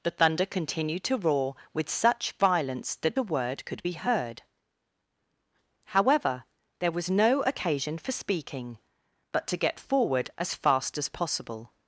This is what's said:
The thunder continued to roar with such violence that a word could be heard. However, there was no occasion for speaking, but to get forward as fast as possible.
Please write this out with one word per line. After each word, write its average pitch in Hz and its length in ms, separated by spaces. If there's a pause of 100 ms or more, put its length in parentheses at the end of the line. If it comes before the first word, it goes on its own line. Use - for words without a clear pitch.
The 170 80
thunder 165 340
continued 160 600
to 262 120
roar 143 380 (180)
with 156 160
such - 440
violence 156 640
that - 240
a 262 60
word 135 420
could - 180
be 175 120
heard. 156 480 (1400)
However, 196 580 (360)
there 175 120
was 170 180
no 226 340
occasion 160 540
for - 140
speaking, 131 680 (540)
but - 160
to 180 100
get - 220
forward 135 580
as - 160
fast - 440
as 147 100
possible. 120 640 (160)